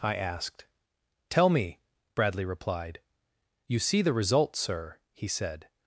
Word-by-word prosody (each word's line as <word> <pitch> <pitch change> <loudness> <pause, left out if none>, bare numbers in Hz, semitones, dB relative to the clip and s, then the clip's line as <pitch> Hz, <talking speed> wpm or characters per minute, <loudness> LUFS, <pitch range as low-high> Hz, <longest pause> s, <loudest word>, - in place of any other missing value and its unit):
I 105 0 +1
asked. 85 -5 -5 0.6
"Tell 175 +3 +7
me!" 125 - +1 0.4
Bradley 100 -1 +1
replied. 90 -2 -6 0.7
"You 120 -2 0
see 200 - +4
the 170 -6 +4
result, 130 +6 +3
sir," 80 -4 -3
he - - -8
said. - - -4
100 Hz, 135 wpm, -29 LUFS, 85-140 Hz, 0.7 s, Tell